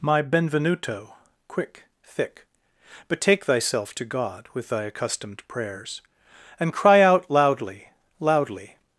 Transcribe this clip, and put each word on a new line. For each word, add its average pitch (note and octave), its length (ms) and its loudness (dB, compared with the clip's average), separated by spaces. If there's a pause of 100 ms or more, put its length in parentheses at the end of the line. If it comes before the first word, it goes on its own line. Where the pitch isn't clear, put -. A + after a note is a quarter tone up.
my D3+ 200 2
Benvenuto, D3+ 920 -2 (340)
quick, - 380 -10 (180)
thick, - 420 -8 (600)
betake G3 380 0
thyself A#2 500 -2
to - 100 -10
God A2 500 -8
with B2 160 -10
thy A2 140 -4
accustomed G#2+ 640 -8
prayers, G#2+ 560 -10 (560)
and E3 160 -4
cry G3+ 280 6
out F#3 280 4
loudly, C3+ 600 0 (280)
loudly!" C#3+ 600 -2 (180)